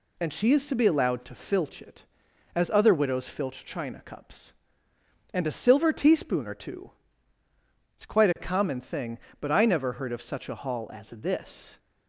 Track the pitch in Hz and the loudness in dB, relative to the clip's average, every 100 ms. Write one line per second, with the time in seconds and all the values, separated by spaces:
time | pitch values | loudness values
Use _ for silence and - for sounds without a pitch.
0 | _ _ 165 - 226 285 - 240 220 151 | _ _ -6 0 2 2 2 2 2 4
1 | 127 123 - 127 - 196 151 - - - | 2 0 -6 -18 -2 -2 -2 -8 -18 -20
2 | _ _ _ _ _ 170 175 202 208 160 | _ _ _ _ _ -2 2 4 6 4
3 | 135 127 - - 131 - - 180 139 110 | 2 0 -4 -6 -6 -6 -12 -8 -8 -10
4 | - - _ - - _ _ _ _ _ | -14 -16 _ -20 -20 _ _ _ _ _
5 | _ _ _ 180 156 - - 277 320 - | _ _ _ -4 -4 0 4 6 4 4
6 | 294 320 - 170 104 101 - - - _ | 4 4 2 -4 -4 -10 -10 -12 -14 _
7 | _ _ _ _ _ _ _ _ _ _ | _ _ _ _ _ _ _ _ _ _
8 | - 220 208 - - 185 196 127 - 156 | -2 4 4 4 -2 0 0 -2 -6 -6
9 | 117 117 - - 143 156 233 165 127 120 | -6 -8 -14 -8 0 2 4 2 0 -4
10 | 131 117 - 139 - 107 135 123 110 104 | -6 -6 -6 -8 -6 -8 -4 -6 -6 -12
11 | 104 110 151 190 - - - - _ _ | -14 -8 -4 -4 -6 -14 -14 -18 _ _